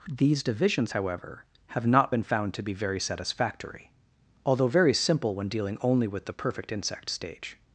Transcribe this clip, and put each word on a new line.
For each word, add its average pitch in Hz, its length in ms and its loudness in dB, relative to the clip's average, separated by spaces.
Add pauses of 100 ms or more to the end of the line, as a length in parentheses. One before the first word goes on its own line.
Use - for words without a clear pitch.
These 139 340 2
divisions, 127 520 0
however, 90 540 -4 (240)
have 117 160 -4
not 131 280 6
been 120 120 2
found 104 320 -2
to - 80 -8
be 101 120 -4
very 98 260 -2
satisfactory, - 880 -6 (540)
although 131 240 4
very 156 240 6
simple 120 420 2
when 101 140 -4
dealing 104 320 -4
only 123 260 4
with 98 200 -6
the - 80 -8
perfect - 360 -6
insect - 380 -6
stage. - 500 -10 (160)